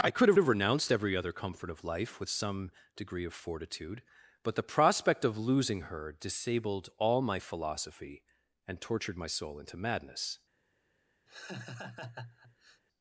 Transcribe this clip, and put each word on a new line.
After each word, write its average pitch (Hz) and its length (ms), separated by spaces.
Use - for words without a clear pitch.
I 170 60
could 233 200
have 190 100
have 165 100
renounced 110 420
every 101 260
other 90 160
comfort 90 380
of 82 140
life 87 360
with 95 100
some 98 420
degree 92 280
of 82 80
fortitude, 82 720
but 113 140
the 110 80
prospect - 600
of 110 140
losing 117 440
her 76 300
disabled 101 880
all 117 240
my 104 160
philosophy, 76 880
and 92 160
tortured 107 340
my 85 120
soul 73 320
into 71 160
madness. 90 640